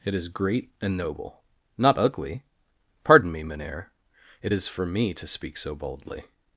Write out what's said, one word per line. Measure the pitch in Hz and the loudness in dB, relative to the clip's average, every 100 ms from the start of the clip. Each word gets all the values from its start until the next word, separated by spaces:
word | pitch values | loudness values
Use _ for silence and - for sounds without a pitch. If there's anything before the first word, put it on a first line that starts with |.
It | 104 | -2
is | 98 85 | -4 -6
great | - 98 120 - _ | -2 0 0 -4 _
and | 101 92 | -4 -2
noble, | 85 73 - - _ _ _ - | -4 -6 -12 -14 _ _ _ 2
not | 131 - | 4 4
ugly! | 127 - 82 123 _ _ _ _ _ _ | 2 0 -8 -10 _ _ _ _ _ _
Pardon | - 156 90 | 8 8 8
me, | 80 | -6
mynheer. | 78 76 73 76 - _ _ _ - - | -8 -8 -8 -10 -12 _ _ _ -20 -8
It | 104 | -2
is | 101 - | 0 -2
for | - | -2
me | 90 95 113 | -2 0 0
to | 85 87 | -2 -6
speak | - 69 - | -6 -6 -6
so | 78 76 | -6 -6
boldly." | 71 69 - - - _ _ | -8 -8 -12 -14 -14 _ _